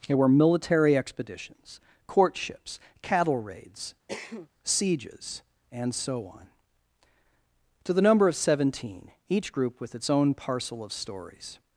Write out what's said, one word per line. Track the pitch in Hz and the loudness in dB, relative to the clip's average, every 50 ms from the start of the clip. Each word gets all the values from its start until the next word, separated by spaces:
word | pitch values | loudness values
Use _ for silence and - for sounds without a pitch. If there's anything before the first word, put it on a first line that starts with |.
| - | -2
There | - 143 | 0 2
were | 131 135 131 | 4 6 6
'Military | 131 143 151 165 170 170 - - 175 160 156 151 143 | 8 8 6 6 4 2 0 0 2 4 4 4 4
Expeditions,' | 135 123 - - - 123 110 92 - - - - _ _ - - - _ _ _ _ _ | 2 0 -4 -12 -12 -12 -12 -12 -16 -16 -18 -20 _ _ -20 -20 -20 _ _ _ _ _
'Courtships,' | - - 196 190 175 - - - - - - _ - - - - - _ _ | 0 4 4 4 4 2 -6 -10 -10 -10 -14 _ -16 -16 -16 -18 -20 _ _
'Cattle | - - 202 175 175 165 139 | -6 -2 0 0 0 0 -2
raids,' | 120 107 104 85 - - 90 90 - - - - _ _ - - - - - 226 208 160 _ _ _ _ | -2 -4 -10 -14 -16 -20 -20 _ -16 -16 -16 -16 _ _ -14 -14 -14 -12 -14 -14 -16 -16 _ _ _ _
'Sieges,' | - - - 202 190 175 139 107 - - - - - - - _ _ _ _ _ _ | -4 -2 0 2 0 0 -2 -4 -14 -18 -16 -16 -14 -16 -16 _ _ _ _ _ _
and | - 120 120 123 123 | -10 -6 -6 -4 -4
so | - - - 131 120 104 | -4 -6 -6 -6 -6 -8
on, | 90 - - 87 _ _ _ _ _ _ _ _ _ _ _ _ _ _ _ _ _ _ _ _ _ _ _ _ _ _ _ _ | -10 -16 -20 -20 _ _ _ _ _ _ _ _ _ _ _ _ _ _ _ _ _ _ _ _ _ _ _ _ _ _ _ _
to | - 175 | -2 0
the | 190 | 4
number | 190 214 220 214 202 | 6 6 6 6 6
of | 180 147 | 4 2
seventeen, | - - - 151 139 143 139 131 - - 110 95 90 - - _ _ _ | 2 0 0 2 2 2 0 0 -2 -12 -12 -12 -14 -18 -20 _ _ _
each | _ 180 214 208 - | _ -2 -2 -2 -4
group | - 139 131 120 - _ | -4 -4 -4 -4 -4 _
with | 123 - - | -14 -12 -10
its | 117 - - | -8 -2 0
own | 147 143 143 143 135 | 2 4 4 2 2
parcel | - - - 127 123 - - 117 117 110 | 0 -4 -6 -4 -4 -6 -8 -10 -12 -12
of | 101 - | -12 -12
stories. | - - - 101 95 87 85 87 _ - - - _ _ _ _ | -12 -12 -12 -12 -12 -14 -16 -18 _ -20 -20 -20 _ _ _ _